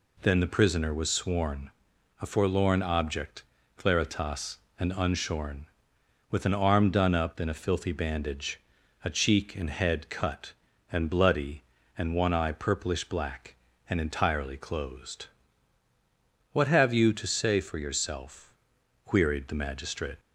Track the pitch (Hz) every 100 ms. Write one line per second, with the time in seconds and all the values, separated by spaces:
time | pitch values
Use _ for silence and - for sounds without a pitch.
0 | _ _ - 92 90 - 104 82 80 76
1 | 80 - - 87 78 69 69 _ _ _
2 | _ _ - 110 98 95 98 95 92 85
3 | 80 82 71 - _ _ _ - 101 85
4 | 76 - 76 73 - - _ - 90 92
5 | 90 87 - 80 73 71 73 _ _ _
6 | _ _ _ 98 101 101 98 101 104 98
7 | 92 87 82 - 82 76 - 87 95 80
8 | 78 78 73 69 - - _ _ _ _
9 | 92 - - 101 98 95 82 - 90 80
10 | - - 80 71 - - _ _ _ 87
11 | 80 87 92 80 69 73 _ _ _ -
12 | 82 85 90 85 80 76 - 98 90 85
13 | - 87 71 71 - _ _ _ - 87
14 | 78 - 90 76 67 67 - 82 69 65
15 | - - - _ _ _ _ _ _ _
16 | _ _ _ _ _ 147 139 160 131 117
17 | 113 107 95 - 113 101 - 80 71 69
18 | - 69 65 - - _ _ _ _ _
19 | - 104 78 71 67 76 69 69 - -
20 | 71 - _